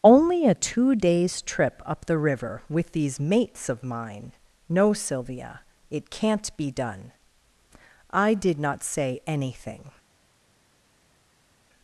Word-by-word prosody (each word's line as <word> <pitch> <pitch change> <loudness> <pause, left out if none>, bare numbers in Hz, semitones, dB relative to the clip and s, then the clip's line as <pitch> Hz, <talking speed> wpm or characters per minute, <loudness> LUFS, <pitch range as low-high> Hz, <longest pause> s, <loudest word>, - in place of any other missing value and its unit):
"Only 300 - +9
a - - +6
two 255 +3 +2
days' 175 -3 +2
trip - - -1
up 155 -2 -7
the 165 -1 +1
river 135 -6 -2
with 170 +2 -2
these 145 -6 -2
mates 195 - 0
of 125 -2 -5
mine. 115 -5 -9 0.4
No, 195 +5 +5
Sylvia, 130 - -6 0.3
it 150 -1 -8
can't 215 -1 -1
be 150 -3 -4
done." 120 -7 -7 1.0
"I 205 +3 +4
did 185 -6 0
not 145 -1 -3
say 135 -4 -3
anything." 140 -6 -7
160 Hz, 120 wpm, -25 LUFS, 135-205 Hz, 1.0 s, Only